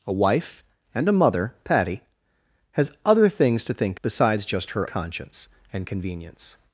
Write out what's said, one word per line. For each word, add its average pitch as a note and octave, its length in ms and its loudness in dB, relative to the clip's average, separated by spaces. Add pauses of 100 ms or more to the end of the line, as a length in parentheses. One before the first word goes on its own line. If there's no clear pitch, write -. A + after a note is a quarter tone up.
A G2+ 80 -4
wife G2 500 0 (300)
and C#3+ 140 0
a G#3 60 4
mother, A#2+ 500 2
Patty, F#2 380 0 (720)
has - 320 -2
other G#3+ 240 6
things A#2+ 360 2
to B2 80 -4
think G2 300 -2
besides G#2+ 420 0
just - 260 -4
her G2+ 200 -4
conscience - 640 -10 (240)
and F#2+ 140 -6
convenience. F2+ 720 -8 (180)